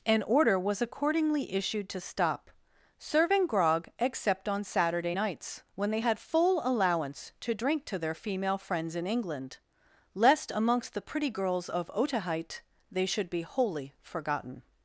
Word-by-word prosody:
An 220 -1 +4
order 240 -2 +5
was 200 +3 -1
accordingly 300 - 0
issued 195 +1 -1
to 185 - -5
stop: - - -1 0.5
"serving 360 +5 +3
grog 165 - +2
except 215 -6 0
on 200 0 -1
Saturday 175 -2 +1
nights, 195 0 -3
when 205 +2 -1
they 220 +1 0
had 225 -2 +1
full 340 +2 +3
allowance 175 - 0
to 230 - -1
drink 275 +7 -1
to 190 - -4
their 160 -1 -2
female 195 +1 -2
friends 170 -4 -4
in 175 +1 -3
England, 165 - -3 0.6
lest 255 +10 +5
amongst 235 +2 +1
the 205 - -3
pretty 295 +6 -2
girls 185 -4 -2
of 175 -1 -3
Otaheite, 180 - -2 0.3
they 185 -1 +1
should 190 -1 -1
be 175 -1 -2
wholly 165 - -2
forgotten." 145 -6 -5
195 Hz, 155 wpm, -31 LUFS, 175-240 Hz, 0.6 s, order